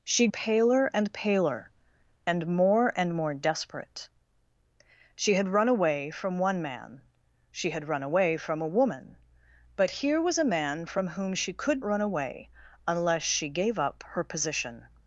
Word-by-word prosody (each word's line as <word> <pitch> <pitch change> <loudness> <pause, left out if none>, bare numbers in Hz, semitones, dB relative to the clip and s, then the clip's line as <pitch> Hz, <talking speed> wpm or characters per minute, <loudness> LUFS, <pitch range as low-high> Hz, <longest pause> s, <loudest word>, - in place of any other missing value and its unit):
She 240 -1 +5
paler 230 +5 +3
and 210 -1 0
paler, 200 -4 0 0.6
and 170 -1 0
more 195 +7 +4
and 175 -2 0
more 155 -2 -1
desperate. 155 +3 -4 1.1
She 210 -2 +3
had 195 +1 +2
run 210 +5 +3
away 155 - +2
from 185 +2 -5
one 185 -1 +1
man; 130 -7 -9 0.5
she 175 - -3
had 155 -2 -6
run 145 -3 -2
away 165 +3 +2
from 160 0 -4
a 160 - -2
woman; 220 - 0 0.6
but 185 - +3
here 295 +3 0
was 345 0 +2
a 325 - +3
man 165 - -1
from 190 +2 -2
whom 190 +1 -5
she 185 +1 -1
could 275 - -2
run 205 0 0
away 155 -11 -4 0.4
unless 170 -1 +1
she 155 -3 +1
gave 190 +9 -1
up 140 - -2
her 175 - -3
position. 150 -9 -3
180 Hz, 160 wpm, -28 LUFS, 160-210 Hz, 1.1 s, She